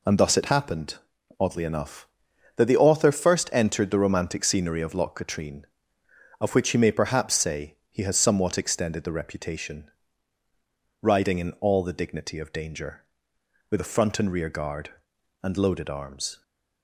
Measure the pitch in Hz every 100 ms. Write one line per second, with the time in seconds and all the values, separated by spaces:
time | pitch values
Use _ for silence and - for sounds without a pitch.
0 | - 98 98 - - 143 - 82 73 -
1 | _ _ _ _ 92 87 82 78 71 -
2 | - _ _ _ _ - 117 127 147 151
3 | 151 143 170 175 - 127 107 - 98 101
4 | 98 92 87 - - 101 87 82 80 92
5 | 82 - - - 76 71 - _ _ _
6 | _ _ _ - 107 131 - 120 110 107
7 | 104 131 - - 87 73 76 _ _ -
8 | 95 - - 101 90 - - - 85 82
9 | 85 80 76 - - 80 - 73 76 _
10 | _ _ _ _ _ _ _ _ _ _
11 | 107 101 98 90 87 - 104 98 90 85
12 | 87 80 - 80 76 80 80 78 73 -
13 | _ _ _ _ _ _ _ 101 90 -
14 | 107 - 101 90 80 78 73 73 73 -
15 | _ _ _ _ 95 92 98 82 76 71
16 | 71 67 - - _ _ _ _